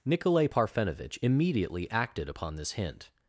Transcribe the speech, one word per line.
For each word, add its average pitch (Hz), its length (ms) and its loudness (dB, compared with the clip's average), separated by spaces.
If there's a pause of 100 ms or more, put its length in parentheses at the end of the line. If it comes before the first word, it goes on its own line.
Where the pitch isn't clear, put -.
Nikolay 165 440 4
Parfenovitch 101 760 0
immediately 123 680 2
acted 110 400 -4
upon 80 280 -8
this 76 180 -8
hint. - 380 -6 (180)